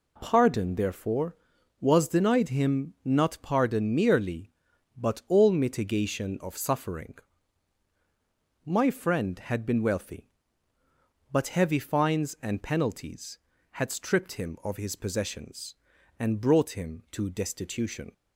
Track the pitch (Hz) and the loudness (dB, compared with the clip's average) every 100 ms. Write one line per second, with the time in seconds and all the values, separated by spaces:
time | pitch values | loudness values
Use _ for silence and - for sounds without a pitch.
0 | _ _ - 226 240 120 90 90 98 - | _ _ 2 6 6 4 -2 0 -2 -2
1 | 107 120 165 - _ _ _ _ 131 165 | -4 -2 -4 -8 _ _ _ _ 4 4
2 | 156 170 202 247 - 131 139 139 147 _ | 4 2 4 2 2 0 0 0 -4 _
3 | 131 139 160 - - 139 123 110 107 127 | 2 4 2 -2 -2 2 2 2 0 2
4 | 233 147 95 82 98 _ _ _ _ - | 4 2 0 -8 -12 _ _ _ _ -4
5 | 117 - _ 190 214 175 127 123 101 107 | -4 -4 _ 6 6 4 0 -2 -2 0
6 | 104 - 98 95 95 - - 135 - 82 | -2 -4 -6 -6 -8 -8 -4 -4 -4 -10
7 | - - _ _ _ _ _ _ _ _ | -10 -18 _ _ _ _ _ _ _ _
8 | _ _ _ _ _ _ 151 196 269 - | _ _ _ _ _ _ -2 2 2 2
9 | 170 170 98 90 - 120 113 120 110 95 | 0 0 0 -4 -4 -4 0 2 2 0
10 | - - _ _ _ _ _ _ _ _ | -4 -16 _ _ _ _ _ _ _ _
11 | _ _ _ 139 - 175 180 147 - 147 | _ _ _ -2 0 0 2 0 0 2
12 | 156 156 147 - 110 101 - 156 131 - | 2 2 -2 -6 -4 -4 -2 0 0 -4
13 | - - - - _ _ _ - 131 - | -14 -14 -16 -18 _ _ _ -6 -6 -6
14 | - 185 185 - 87 82 107 101 104 - | 0 0 0 -8 -8 -6 -8 -6 -8 -6
15 | 101 98 98 - - - - _ _ _ | -4 -4 -4 -8 -14 -16 -18 _ _ _
16 | _ _ 113 107 120 160 147 - 82 82 | _ _ -2 0 4 4 2 -6 -10 -10
17 | _ - 98 92 95 - 92 - 113 - | _ -6 -4 -4 -6 -6 -8 -4 -6 -6
18 | - _ _ | -14 _ _